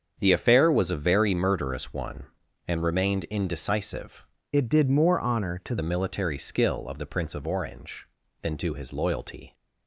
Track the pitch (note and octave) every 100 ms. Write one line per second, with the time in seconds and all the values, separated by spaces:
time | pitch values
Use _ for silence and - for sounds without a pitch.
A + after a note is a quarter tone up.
0 | _ _ G2 F2 - B2 E3 C3 F2 D#2
1 | D#2 G2 G#2 F2 F#2 F#2 C#2 B1+ - C#2+
2 | A#1+ C2 C2 _ _ _ - E2 E2+ F2
3 | G2 G2 - G#2 F#2+ E2 - G#2+ - -
4 | - - - _ _ C#3+ A#2+ D#3 C3+ C#3
5 | E3 F3+ A#2+ A#2 F#2+ F2+ - A#2 D#2+ F2
6 | F#2+ - F2+ C#2 - - A2 B1 A1+ C2+
7 | D2 F2 E2 D2+ D2+ F#2 D#2+ - - -
8 | - _ _ _ E2 D#2 E2+ C#2+ C2+ C#2+
9 | F2 C2+ - - - _ _ _